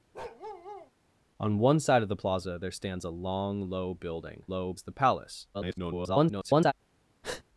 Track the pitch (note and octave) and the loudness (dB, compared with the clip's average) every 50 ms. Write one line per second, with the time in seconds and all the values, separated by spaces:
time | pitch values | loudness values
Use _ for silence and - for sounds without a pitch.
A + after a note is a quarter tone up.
0 | _ _ _ - B4 A4 A4+ - F4+ A4 G4+ F4 E4+ G4 G#4 F#4 D#4+ _ _ _ | _ _ _ -14 -14 -14 -14 -14 -14 -14 -14 -12 -14 -14 -14 -14 -16 _ _ _
1 | _ _ _ _ _ _ _ _ A2 G#2+ G#2 G2+ A2 C3+ D3+ D#3+ - - C3+ A#2+ | _ _ _ _ _ _ _ _ -2 0 2 4 6 6 6 4 4 4 4 4
2 | A2 G2+ G#2 - - G2 F#2 F#2+ E2+ F#2 F2 F2 F#2 F#2 - - - G2 F#2 F2+ | 4 2 -4 -2 0 0 0 0 -2 -4 -6 -6 -6 -8 -8 -6 -6 -6 -6 -6
3 | F#2 F2 E2+ F2 F2+ F#2 F#2+ G2 G2 G2+ G2+ G2+ G2 F2+ F#2 F#2 F#2 F2+ F#2 F2+ | -6 -6 -8 -6 -4 -2 -2 0 0 0 -2 -2 -2 -2 -2 -2 -2 -4 -6 -6
4 | - E2+ E2 E2 D#2+ D#2 D#2+ - - - F#2 F#2 F2+ F2+ F2+ - - - - - | -6 -6 -6 -6 -8 -10 -14 -14 -10 -6 -4 -4 -2 -4 -6 -8 -12 -14 -2 4
5 | C3+ B2+ G#2 - - - - - - _ _ G2+ F#2+ F2+ - F2+ F2+ E2+ F2 F2 | 4 4 4 4 -2 -12 -16 -16 -16 _ _ -4 -4 -4 -4 -2 -4 -2 -2 -2
6 | F2+ F#2 C3 C#3 D#3 E3 G2+ G2 - - C#3 D3+ F3 D3 - _ _ _ _ _ | 0 2 4 6 6 4 2 -2 2 4 4 6 6 4 2 _ _ _ _ _
7 | _ _ _ _ - - - - - _ _ | _ _ _ _ -10 -10 -10 -10 -12 _ _